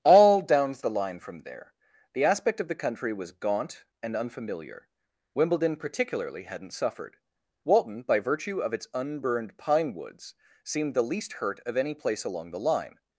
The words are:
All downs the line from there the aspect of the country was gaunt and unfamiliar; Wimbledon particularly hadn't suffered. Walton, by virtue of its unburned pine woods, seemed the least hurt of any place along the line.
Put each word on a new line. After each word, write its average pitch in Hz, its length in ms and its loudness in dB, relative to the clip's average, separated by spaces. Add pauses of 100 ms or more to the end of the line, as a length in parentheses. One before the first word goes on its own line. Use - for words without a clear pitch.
All 202 380 10
downs 139 400 2
the 123 80 0
line 98 300 -2
from 87 220 -14
there - 340 -16 (380)
the 131 120 2
aspect 202 340 2
of 180 80 -4
the 165 60 -6
country 120 400 -4
was 92 180 -8
gaunt 104 540 -4 (160)
and 113 140 -6
unfamiliar; 107 720 -8 (480)
Wimbledon 160 400 2
particularly 101 680 -4
hadn't 90 300 -12
suffered. - 440 -6 (460)
Walton, 123 380 2
by 120 180 2
virtue 156 420 -4
of 110 120 -2
its - 220 -8
unburned 131 640 -4
pine 151 360 0
woods, 69 400 -14 (300)
seemed 151 300 -4
the 123 80 4
least 156 320 -4
hurt 101 320 -6
of 120 100 -6
any 131 180 -2
place 110 300 -4
along 85 280 -8
the 87 60 -8
line. 117 420 -2 (180)